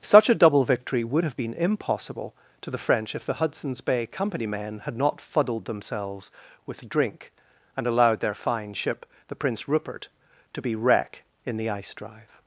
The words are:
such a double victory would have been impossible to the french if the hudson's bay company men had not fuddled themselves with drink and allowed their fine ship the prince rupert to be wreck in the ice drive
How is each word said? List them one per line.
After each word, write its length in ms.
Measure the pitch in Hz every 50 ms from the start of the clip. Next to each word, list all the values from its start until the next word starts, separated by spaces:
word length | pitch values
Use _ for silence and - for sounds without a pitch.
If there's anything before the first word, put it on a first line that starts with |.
such 280 | - - - 208 - -
a 60 | 226
double 280 | 156 - 160 143 143 127
victory 400 | 120 131 120 - - - 123 117
would 220 | 117 127 160
have 140 | 175 151 -
been 200 | - 117 113 127
impossible 800 | - 170 190 214 202 - - 110 101 - - - 113 107 107 _ _ _ _ _ _
to 80 | - -
the 80 | 123 120
french 360 | - - 131 110 110 - -
if 100 | 131 -
the 100 | - 120
hudson's 460 | - 160 151 - - - 143 127 -
bay 260 | - - 131 120 117
company 400 | - - - 196 208 175 131 117
men 360 | 104 104 104 104 107 107 107 -
had 120 | 147 120
not 240 | 113 135 147 - -
fuddled 440 | - - - 160 143 131 117 113 92
themselves 680 | - 110 101 - - 123 107 101 98 98 98 95 - _ - - - - _ _
with 240 | - 120 - 127 110
drink 420 | - 156 135 107 92 - - - _ _ _ _ _ _ _ _ _
and 100 | - 117
allowed 340 | 123 117 120 120 117 113 98
their 140 | - 107 104
fine 380 | - - 139 120 113 107 104
ship 320 | 101 - - 139 113 _ - _ _ _ _ -
the 60 | 143
prince 340 | _ - 135 117 - - -
rupert 400 | 147 156 - - - - - - _ _ _ _ _ _ _ _
to 80 | - 147
be 140 | 113 123 110
wreck 480 | 107 113 123 120 101 - - - - _ _ _ _ _
in 120 | 127 113
the 120 | 110 110 110
ice 240 | 104 101 98 -
drive 460 | - - - 110 107 110 110 _ - _ _